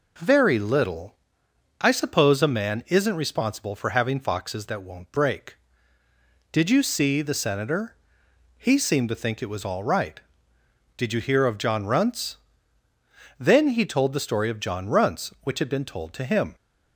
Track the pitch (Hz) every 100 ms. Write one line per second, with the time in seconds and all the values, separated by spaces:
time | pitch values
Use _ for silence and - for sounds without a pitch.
0 | _ - 170 285 240 117 101 143 101 82
1 | 87 _ _ _ _ _ _ _ 214 262
2 | 269 - 143 139 151 113 104 107 - 185
3 | 208 170 143 - 110 - 104 - 117 123
4 | 120 135 120 90 - 107 101 107 92 90
5 | 90 143 143 101 - - _ _ _ _
6 | _ _ _ _ _ 156 165 269 269 -
7 | 143 139 147 - 113 98 110 175 226 _
8 | _ _ _ _ _ _ - 277 - 147
9 | 117 113 117 110 107 104 98 92 107 185
10 | 87 - _ _ _ _ _ _ _ -
11 | 120 113 120 135 131 104 120 110 101 135
12 | 226 - - - _ _ _ _ _ _
13 | _ _ - _ 131 254 302 233 185 143
14 | 135 139 - 110 107 110 104 92 95 175
15 | 220 - - _ - 131 135 135 139 92
16 | 82 - 131 208 90 - _ _ _